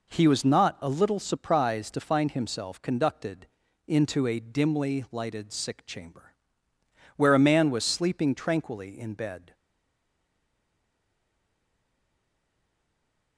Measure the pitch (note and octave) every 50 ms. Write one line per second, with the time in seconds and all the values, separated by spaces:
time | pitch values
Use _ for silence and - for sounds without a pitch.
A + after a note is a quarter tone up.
0 | _ _ - - E3 D3+ C#3 B2 - C3+ C#3+ F3+ G3+ E3+ - - - C#3 C3+ D#3
1 | G3+ G#3 G#3+ F#3+ - - F3 - - - E3+ D3+ C3 A#2+ A2+ A2 G#2 - - C3
2 | - - D#3+ D3+ D3+ C#3+ - C3+ A#2 - - A#2+ G2+ F#2 F#2 - - - B2+ A#2+
3 | D#3 D3 - _ - G#2 F#2+ F#2+ - _ _ _ _ _ _ _ _ - D#3 D3
4 | D3+ - - D3 C3 A#2+ A2+ A#2 A2+ A#2 A#2 C#3+ D3 D#3 D3+ D3 C#3+ C#3 C#3 C3+
5 | B2 _ - A#2 A2+ A2+ G#2+ G#2+ G#2 G#2+ - - - - G#2+ - _ - - G#2
6 | E2+ E2+ E2+ - - - _ _ _ _ _ _ _ _ _ _ _ _ _ _
7 | - - _ - D3 C#3+ C#3 C3+ C#3 D3 D3+ D#3+ D#3+ D3 B2+ A2 - - - -
8 | E3+ F3+ F3+ - D#3+ C#3+ B2+ - - F3 E3 D#3+ - - B2 G2+ F#2+ G2 G2 -
9 | A#2 A2 G#2 G2+ A2 G#2 F#2 E2+ F2 F2+ _ _ _ _ _ _ _ _ _ _
10 | _ _ _ _ _ _ _ _ _ _ _ _ _ _ _ _ _ _ _ _
11 | _ _ _ _ _ _ _ _ _ _ _ _ _ _ _ _ _ _ _ _
12 | _ _ _ _ _ _ _ _ _ _ _ _ _ _ _ _ _ _ _ _
13 | _ _ _ _ _ _ _